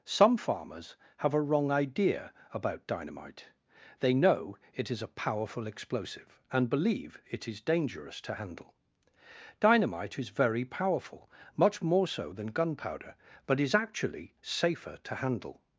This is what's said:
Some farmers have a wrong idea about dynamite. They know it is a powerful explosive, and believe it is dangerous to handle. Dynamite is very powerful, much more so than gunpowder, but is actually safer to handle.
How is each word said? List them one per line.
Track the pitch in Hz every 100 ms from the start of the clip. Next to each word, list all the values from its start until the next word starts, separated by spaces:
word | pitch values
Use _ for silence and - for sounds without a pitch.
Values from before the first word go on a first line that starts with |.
Some | - - 214 240
farmers | - 95 71 82 - - - _
have | 147
a | 147
wrong | 147 147 143
idea | 143 139 131 190 101 - _ -
about | 110 107 82 -
dynamite. | 90 76 73 73 - - _ _ - - -
They | 127
know | 127 180 95 80 - -
it | - 120
is | 110
a | 110
powerful | - - 107 107 - 110
explosive, | - - 120 90 - - _ _
and | 131 120
believe | 139 202 170 76 - _
it | 113 -
is | 104
dangerous | - 170 139 85 71 -
to | - 107
handle. | 98 80 - _ _ _ _ _ - - - _
Dynamite | 208 233 151 87 98 -
is | 117
very | - 123 113
powerful, | 127 - 190 160 - - - - - -
much | 196 -
more | 165 180
so | 190 - 78
than | 98 110
gunpowder, | 113 165 147 95 76 - - - - -
but | 135
is | 143
actually | 208 220 - 117 - 87 _
safer | - - 175 - - 76
to | -
handle. | 107 131 113 71 - _